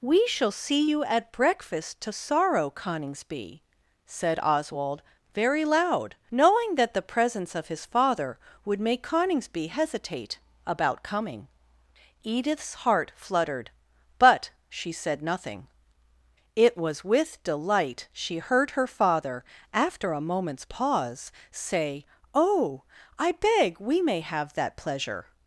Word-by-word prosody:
'We 345 - +6
shall 270 - +1
see 295 +7 +1
you 300 -1 +2
at 230 -1 -1
breakfast 260 - 0
to 215 - -5
sorrow, 310 - +2
Coningsby!' 150 -6 -8 0.4
said 165 -2 -2
Oswald, 145 -1 -1 0.3
very 265 +9 +2
loud, 335 +3 +2 0.2
knowing 365 - +5
that 235 -3 +3
the 195 - 0
presence 230 -7 -1
of 165 -2 -6
his 160 -1 -8
father 255 +1 +1 0.3
would 205 0 -1
make 235 +3 0
Coningsby 310 - 0
hesitate 315 - -4 0.3
about - - -1
coming. 205 - -6 0.7
Edith's 270 +7 -2
heart - - +2
fluttered; 155 - -2 0.5
but - - +8 0.2
she 170 - -7
said 150 -3 -4
nothing. 165 - -5 0.9
It 230 -3 +6
was 160 -3 -4
with 260 - +1
delight 155 -4 0
she 170 -2 -5
heard 255 - +2
her 260 -2 0
father, 160 - +1 0.3
after 290 - 0
a 145 - -3
moment's 165 -4 -4
pause, 235 - -2 0.2
say, 145 -5 -3 0.3
'Oh! 305 - +3 0.3
I 335 +6 +2
beg 375 - +3
we 290 - +1
may 255 - +1
have 150 -2 -5
that - - -3
pleasure. 135 -1 -5
210 Hz, 125 wpm, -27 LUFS, -, 0.9 s, but